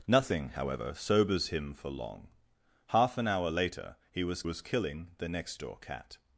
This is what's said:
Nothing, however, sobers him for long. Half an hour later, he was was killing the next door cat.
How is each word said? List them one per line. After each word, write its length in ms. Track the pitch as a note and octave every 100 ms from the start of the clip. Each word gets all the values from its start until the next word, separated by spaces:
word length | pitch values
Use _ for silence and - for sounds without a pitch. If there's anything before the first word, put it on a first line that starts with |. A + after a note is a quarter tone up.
| -
Nothing, 420 | B2+ C3 F2 C2
however, 440 | C2 C2+ C2 A#1
sobers 560 | D#2+ - G#2 G2 F#2 -
him 240 | D#2+ C#2+
for 160 | D2 D2
long. 380 | C2+ A1+ G1+ G1+ _ _ _ _ _ -
Half 300 | - - -
an 100 | A2+
hour 240 | F#2+ E2+
later, 460 | E2 F2+ - - - _
he 120 | F#2
was 200 | F2 F2+
was 220 | E2 D#2+
killing 500 | - B2+ E2 D2 F2 -
the 120 | E2+
next 280 | E2+ - -
door 200 | C2 -
cat. 400 | - C2 - - _